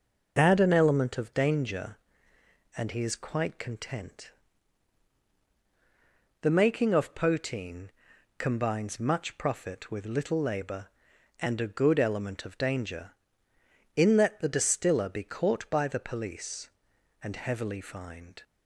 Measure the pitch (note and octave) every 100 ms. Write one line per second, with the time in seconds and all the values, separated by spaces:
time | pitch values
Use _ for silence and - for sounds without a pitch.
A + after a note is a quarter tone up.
0 | _ _ _ - E3 F#3+ F#3 E3+ D#3+ C#3+
1 | B2+ - A2 - C#3 D3+ A#2+ F#2+ G2 G#2
2 | _ _ _ _ _ _ _ - A2 A2
3 | A#2 - - D#3 E3 - - A2+ - A#2+
4 | F2+ - - _ _ _ _ _ _ _
5 | _ _ _ _ _ _ _ _ _ _
6 | _ _ _ _ D3+ E3+ A3 - A3+ E3+
7 | - - E3 D#3+ - A2 F2+ F2 F#2+ _
8 | _ _ _ _ C3+ A#2 A2+ G#2+ G#2+ -
9 | A#2 E3+ - - D3 B2+ - F#2 - G#2+
10 | G2+ A#2+ - D#3+ C#3 G2 F#2 G2 F#2+ _
11 | _ _ _ _ A#2+ A2+ A2+ - C#3 D3+
12 | A2+ G#2 G2+ F#2+ F#2+ - C3 C3+ A2 E2
13 | F#2+ _ _ _ _ _ _ _ _ -
14 | F3+ A3 G#3+ - D3+ C#3 - - F3+ C#3+
15 | G2 G#2 - - - - - D3+ C#3+ B2
16 | - A#2+ G#2+ - - - - _ _ _
17 | _ _ G#2+ F#2+ - A#2 A2 G2 - G2
18 | F2+ E2+ E2+ F2+ - _